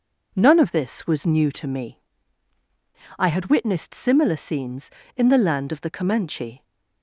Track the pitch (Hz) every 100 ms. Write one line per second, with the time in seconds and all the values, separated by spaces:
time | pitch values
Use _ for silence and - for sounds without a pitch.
0 | _ _ _ - 233 339 226 165 127 -
1 | - 156 165 156 151 - 139 135 120 -
2 | _ _ _ _ _ _ _ _ _ _
3 | - - 180 165 190 277 226 180 - -
4 | - 277 277 156 - 147 127 127 - -
5 | - - 247 262 185 143 139 156 160 -
6 | 180 220 165 - 117 127 _ _ _ _